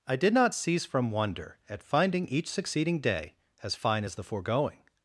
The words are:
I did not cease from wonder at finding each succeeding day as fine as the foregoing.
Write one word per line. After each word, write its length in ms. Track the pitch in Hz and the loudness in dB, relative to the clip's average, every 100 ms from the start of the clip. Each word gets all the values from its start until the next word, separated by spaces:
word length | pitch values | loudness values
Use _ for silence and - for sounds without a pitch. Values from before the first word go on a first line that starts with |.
| - | -2
I 80 | |
did 180 | 131 185 | 2 4
not 220 | 247 240 | 6 4
cease 320 | - - 170 | 2 0 -2
from 260 | - 135 120 | 0 0 0
wonder 460 | 107 104 85 - - - | 0 0 -2 -10 -16 -14
at 160 | 107 | -14
finding 440 | - 143 190 180 180 | 0 2 4 0 0
each 180 | 135 - | -2 -2
succeeding 540 | - - 151 160 170 | -6 -4 -2 0 0
day 340 | 131 90 80 _ _ _ | 0 -2 -4 _ _ _
as 120 | 104 | -8
fine 300 | - 117 107 | -2 0 0
as 120 | 101 - | -2 -8
the 80 | |
foregoing. 640 | - 104 90 123 - - _ _ | -8 -6 -2 -2 -2 -6 _ _